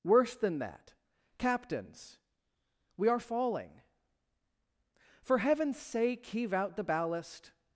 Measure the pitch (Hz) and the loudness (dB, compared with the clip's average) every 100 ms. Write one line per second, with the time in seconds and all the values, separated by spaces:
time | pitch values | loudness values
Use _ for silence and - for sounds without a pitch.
0 | 170 233 240 - 208 151 107 71 - _ | 8 6 6 -2 -2 -2 -6 -10 -20 _
1 | _ _ _ - 247 247 - 127 92 - | _ _ _ -4 -2 -2 -4 -8 -8 -18
2 | - - _ _ _ _ _ _ _ - | -20 -20 _ _ _ _ _ _ _ 0
3 | 214 240 - 233 254 175 87 - _ _ | 2 2 -2 -2 -2 -2 -8 -18 _ _
4 | _ _ _ _ _ _ _ _ _ _ | _ _ _ _ _ _ _ _ _ _
5 | _ _ - 254 240 302 302 - - 226 | _ _ 0 2 4 2 2 -2 -6 0
6 | 240 240 - 214 233 185 196 175 170 160 | 0 0 -6 -4 -2 -2 -2 -4 -2 0
7 | 165 170 - - - _ _ | 0 -4 -8 -20 -20 _ _